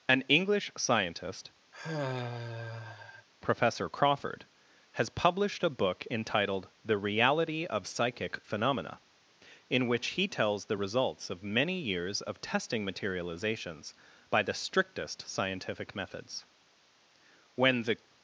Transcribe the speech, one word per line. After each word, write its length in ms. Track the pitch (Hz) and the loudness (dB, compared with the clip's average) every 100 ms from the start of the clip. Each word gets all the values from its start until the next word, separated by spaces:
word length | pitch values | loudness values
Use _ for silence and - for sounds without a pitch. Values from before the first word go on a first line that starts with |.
| - | 4
An 160 | 131 - | 2 6
English 440 | 147 190 208 - - | 6 6 0 0 -4
scientist, 720 | - 117 90 85 87 95 - _ _ - 165 156 135 127 123 120 117 113 113 113 113 110 - - _ _ | 2 4 2 -4 -8 -8 -14 _ _ -12 -6 -4 -2 -4 -4 -6 -8 -8 -8 -10 -12 -14 -18 -20 _ _
Professor 460 | - 110 117 - 90 | 0 4 4 4 -4
Crawford, 580 | - 143 139 - - - _ _ - _ | 4 4 4 -2 -10 -14 _ _ -20 _
has 160 | - 117 | -2 -2
published 520 | - 175 180 202 - | 4 2 4 -2 0
a 80 | 170 | -2
book 360 | 131 95 90 - | 2 2 2 -4
entitled 600 | 117 110 110 101 98 90 _ 107 | -4 0 0 2 -2 -6 _ 0
"The 120 | 104 | 0
Reality 680 | 101 107 123 151 160 156 165 | 2 4 4 4 0 -4 -4
of 220 | 104 95 | -4 -4
Psychic 560 | - 123 - 90 - - | -2 -2 -2 -6 -6 -6
Phenomena," 540 | 104 120 123 82 - _ _ _ _ - - _ | 0 2 0 -4 -12 _ _ _ _ -20 -20 _
in 180 | 127 120 | 0 2
which 220 | 120 - | 0 0
he 180 | - 196 | -2 -2
tells 380 | - 110 104 - | 2 0 0 -2
the 120 | 104 | -2
results 540 | 98 120 120 76 - | 0 0 0 -2 -10
of 120 | 90 | -8
many 380 | 101 110 156 185 | -2 0 0 -2
years 400 | 131 90 87 101 | -2 -2 -2 -4
of 200 | - 101 | -6 -8
testing 420 | - 202 - 117 | -4 -4 -2 -2
materializations 1080 | 98 92 104 92 87 82 107 110 87 76 - - - - _ | -2 -4 -4 -4 -4 -4 -2 -4 -8 -10 -16 -18 -20 -20 _
by 100 | 107 | 2
the 120 | 101 | 2
strictest 760 | 95 - 190 185 - 78 - - | -4 0 0 0 -4 -6 -8 -8
scientific 640 | - 95 95 - 98 101 | -2 -2 -2 -6 -8 -8
methods. 500 | 104 90 87 - - - _ _ _ _ _ _ _ _ - _ | -8 -8 -10 -12 -16 -16 _ _ _ _ _ _ _ _ -20 _
When 300 | - 131 127 | 4 4 6
the 140 | 113 104 _ _ | 0 -2 _ _